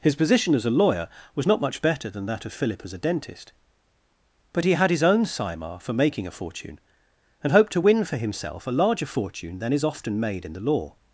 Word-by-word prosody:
His 150 -3 +3
position 160 - +4
as 120 - -1
a 115 - +1
lawyer 115 - +3 0.3
was 145 +3 -2
not 215 +1 +4
much 140 -2 -3
better 155 -8 0
than 100 -1 -8
that 110 0 -6
of - - -9
Philip - - -3
as - - -11
a - - -9
dentist; - - -5 1.0
but 170 0 -1
he 185 - +5
had 190 +2 +4
his 170 -2 +1
own 205 +6 +5
simar 85 - -6
for 120 +8 -7
making 135 -4 +1
a 90 - -9
fortune, - - -11 0.6
and 145 - 0
hoped 210 +1 +7
to 175 - +1
win 210 +3 +5
for 155 - -5
himself 110 -6 -6
a - - -4
larger - - +2
fortune 85 +2 -6
than 115 +6 -2
is 145 +1 +1
often 130 -9 -2
made 105 -5 -3
in 80 - -11
the - - -11
law. - - -1
145 Hz, 225 wpm, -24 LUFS, 105-175 Hz, 1.0 s, hoped